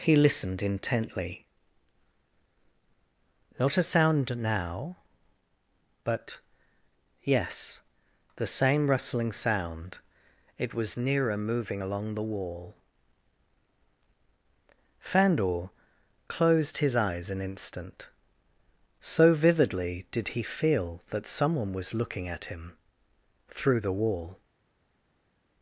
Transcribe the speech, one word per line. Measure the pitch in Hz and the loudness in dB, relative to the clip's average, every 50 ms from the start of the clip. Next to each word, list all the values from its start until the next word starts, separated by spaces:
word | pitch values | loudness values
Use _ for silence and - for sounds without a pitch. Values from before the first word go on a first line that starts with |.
He | - 165 156 | 4 6 6
listened | 147 147 143 - - - 92 92 92 101 | 8 8 6 4 2 -2 -2 -2 -2 -2
intently... | 101 101 95 - - 123 117 110 - - 104 87 90 92 - _ _ _ _ _ _ _ _ _ _ _ _ _ _ _ _ _ _ _ _ _ _ _ _ _ _ _ _ _ _ _ _ _ _ _ _ _ _ _ _ _ _ _ - | -2 -2 -2 -2 0 0 0 0 -2 -4 -6 -6 -6 -8 -14 _ _ _ _ _ _ _ _ _ _ _ _ _ _ _ _ _ _ _ _ _ _ _ _ _ _ _ _ _ _ _ _ _ _ _ _ _ _ _ _ _ _ _ 0
not | 127 139 - | 0 2 2
a | 190 165 | 0 0
sound | - - 170 156 160 160 147 131 - 123 | 2 2 4 4 4 4 2 0 -2 -4
now... | 120 113 110 110 98 87 85 85 95 127 175 180 _ _ _ _ _ _ _ _ _ _ _ _ _ _ _ _ _ _ _ _ _ _ | -4 -2 -2 0 0 -2 -4 -6 -6 -8 -10 -12 _ _ _ _ _ _ _ _ _ _ _ _ _ _ _ _ _ _ _ _ _ _
But, | 120 113 113 _ - - - _ _ _ _ _ _ _ _ _ _ _ _ _ _ _ _ _ | -4 -4 -4 _ -14 -18 -18 _ _ _ _ _ _ _ _ _ _ _ _ _ _ _ _ _
yes... | 139 139 117 90 - - - - - - - _ _ _ _ _ _ _ _ _ _ _ | 2 2 2 2 -2 -6 -8 -8 -10 -10 -14 _ _ _ _ _ _ _ _ _ _ _
the | - 117 | -4 -2
same | - - - 139 131 139 151 147 139 | 0 2 2 4 4 4 4 2 2
rustling | 135 123 - - - 120 117 117 | 2 0 0 -2 -2 -2 -2 0
sound... | - - - 117 107 98 87 85 82 82 85 92 - - _ _ _ _ _ _ _ _ _ _ _ | -2 0 0 0 0 0 -2 -4 -8 -10 -12 -14 -16 -18 _ _ _ _ _ _ _ _ _ _ _
it | - 123 117 - | -8 -8 -4 -4
was | 117 110 101 - | -4 -4 -4 -4
nearer | 123 120 135 139 139 135 117 104 | -4 -2 0 0 0 0 0 0
moving | 104 104 110 117 120 110 - 104 98 | -2 -2 -2 -2 -2 -2 -4 -6 -4
along | 98 95 101 101 107 110 107 | -4 -4 -4 -4 -4 -4 -4
the | 107 107 | -4 -4
wall. | 110 107 101 95 87 87 87 87 90 - _ _ _ _ _ _ _ _ _ _ _ _ _ _ _ _ _ _ _ _ _ _ _ _ _ _ _ _ _ _ _ _ _ _ _ _ _ _ - - _ _ _ _ _ | -4 -4 -4 -4 -6 -8 -10 -12 -14 -18 _ _ _ _ _ _ _ _ _ _ _ _ _ _ _ _ _ _ _ _ _ _ _ _ _ _ _ _ _ _ _ _ _ _ _ _ _ _ -20 -20 _ _ _ _ _
Fandor | - - - 185 196 196 175 123 98 92 90 87 90 92 _ _ _ _ _ _ _ _ _ _ _ _ | -12 2 4 4 6 6 4 4 2 0 0 -2 -4 -8 _ _ _ _ _ _ _ _ _ _ _ _
closed | - - 170 165 165 160 151 - - | -2 2 4 4 6 4 2 0 -2
his | - 151 139 120 | 0 0 2 2
eyes | 120 107 95 87 87 87 101 | 2 2 0 -2 -4 -4 -4
an | 98 95 | -4 -4
instant, | 95 95 95 92 - - - 90 85 95 - - - - _ _ _ _ _ _ _ _ _ _ _ _ _ _ _ _ _ _ | -4 -6 -4 -4 -6 -4 -6 -8 -12 -12 -14 -18 -20 -20 _ _ _ _ _ _ _ _ _ _ _ _ _ _ _ _ _ _
so | - - - - 165 165 165 | -6 -4 4 6 6 6 6
vividly | 151 156 170 170 160 139 104 - 90 90 87 87 90 - _ - | 6 4 4 6 6 2 2 2 -4 -2 -4 -4 -6 -8 _ -4
did | 120 107 - | -4 -4 -2
he | - 120 - | -6 -6 -6
feel | - - - - 160 151 113 90 85 85 85 _ _ | -6 -6 -2 0 2 2 0 -2 -4 -8 -12 _ _
that | - 107 107 | -6 -4 -2
someone | - - - 147 151 170 139 110 98 92 | 0 2 2 2 2 2 0 -2 -2 -4
was | 92 90 - - | -4 -4 -4 -2
looking | 113 117 - - 101 90 90 | -4 -4 -4 -4 -8 -6 -6
at | 85 80 - | -8 -8 -8
him | - 90 82 82 85 - _ _ _ _ _ _ _ _ _ _ _ _ _ _ _ | -10 -10 -10 -12 -14 -16 _ _ _ _ _ _ _ _ _ _ _ _ _ _ _
through | - - - 139 127 117 | -14 -2 2 2 2 2
the | 98 98 92 98 | 0 -2 -2 0
wall! | 110 113 101 85 82 87 95 - _ _ _ _ _ _ _ _ _ _ _ _ _ _ _ _ _ _ _ _ _ _ _ _ | 0 -2 -2 -4 -6 -10 -14 -18 _ _ _ _ _ _ _ _ _ _ _ _ _ _ _ _ _ _ _ _ _ _ _ _